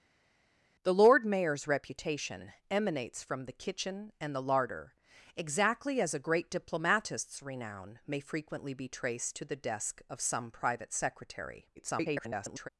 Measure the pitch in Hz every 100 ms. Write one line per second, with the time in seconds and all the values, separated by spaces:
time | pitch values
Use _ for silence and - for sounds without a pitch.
0 | _ _ _ _ _ _ _ _ 185 185
1 | 220 277 220 196 170 143 - 139 - 135
2 | 165 147 - 92 92 - _ 196 214 147
3 | 117 - - 131 127 - - - 190 196
4 | 208 _ 151 139 135 135 123 85 71 _
5 | _ - - - 156 143 208 233 185 175
6 | 180 147 165 165 - 180 - 165 165 208
7 | - 120 - - 139 131 110 101 95 113
8 | - 143 - 160 151 156 139 131 131 -
9 | 127 117 - - - 139 123 107 - -
10 | - 131 - 120 120 - 131 120 110 -
11 | 135 - 123 - 69 57 _ - - 135
12 | 160 143 117 110 - - -